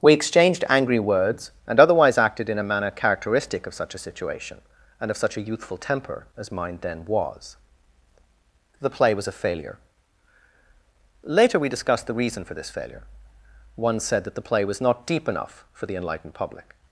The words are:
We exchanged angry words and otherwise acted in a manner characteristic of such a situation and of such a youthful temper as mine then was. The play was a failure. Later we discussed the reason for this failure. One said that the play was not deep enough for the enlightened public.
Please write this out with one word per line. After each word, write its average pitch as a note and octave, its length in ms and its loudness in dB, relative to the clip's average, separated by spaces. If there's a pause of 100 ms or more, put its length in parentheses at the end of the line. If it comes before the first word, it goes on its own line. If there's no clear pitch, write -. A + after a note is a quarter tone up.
We D3+ 100 10
exchanged E3+ 540 4
angry B2+ 320 2
words G2+ 520 0 (160)
and A2+ 120 4
otherwise D#3 380 8
acted A2 320 0
in G#2+ 80 -2
a G#2 60 -4
manner G2+ 260 -2
characteristic G#2 760 -2
of F#2 80 -14
such - 180 -8
a F#2+ 60 -12
situation - 580 -10 (420)
and A2 120 -6
of G#2 60 -6
such - 200 -4
a G#2+ 60 -8
youthful G#2+ 380 -10
temper - 480 -6 (100)
as G#2+ 160 -14
mine F2+ 300 -8
then E2+ 220 -8
was. F2+ 520 -6 (1200)
The C#3 100 0
play A#2 220 4
was G2+ 140 -4
a F#2+ 60 -6
failure. E2 480 -6 (1400)
Later G3 340 2
we C#3+ 100 0
discussed B2 380 -2
the A#2 140 -4
reason A2+ 240 -4
for - 100 -14
this D#2+ 160 -12
failure. B1 320 -12 (720)
One A2+ 240 -2
said G#2 240 -2
that G#2 140 -12
the - 60 -8
play G#2 220 0
was G2+ 160 -4
not B2 260 0
deep D#3+ 220 -2
enough - 440 -8
for - 140 -10
the G2+ 100 -8
enlightened D#2+ 380 -8
public. - 440 -10 (140)